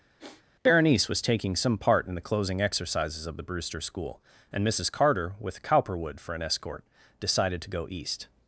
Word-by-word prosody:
Berenice 160 - +7
was - - 0
taking 105 -6 0
some 115 +2 +2
part 95 - +3
in 90 - -6
the - - -6
closing 100 -2 -2
exercises 80 -5 -1
of 80 -4 -8
the - - -10
Brewster 85 -2 -6
School, 75 -5 -7 0.3
and 100 +1 -2
Missus 105 -6 +1
Carter, 100 - +2
with 95 -4 -9
Cowperwood 95 - +1
for 85 - -8
an 80 - -7
escort, 80 - -3 0.4
decided 90 -3 +1
to - - -11
go 85 -3 -5
East. 90 -5 -6
95 Hz, 175 wpm, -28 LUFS, 85-105 Hz, 0.4 s, Berenice